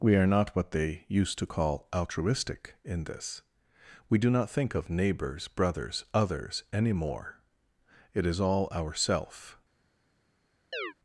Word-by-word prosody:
We 110 -3 +8
are 95 -1 +7
not 100 +2 +4
what 90 -1 0
they 80 0 -1
used 100 -2 +2
to - - -2
call 75 -3 -1
'altruistic' 90 -1 -1
in 85 -3 -4
this. - - -8 0.7
We 110 - +6
do 120 +3 +4
not 125 -3 +3
think 140 -3 0
of - - -2
'neighbors/ 90 +1 -1
'brothers/ 90 -2 -1
'others' 105 -4 0
any 110 +3 +3
more. 80 -6 -4 0.8
It - - +1
is 85 +3 +1
all 95 0 +3
'ourself 80 -3 -1
95 Hz, 135 wpm, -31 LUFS, 85-105 Hz, 0.8 s, We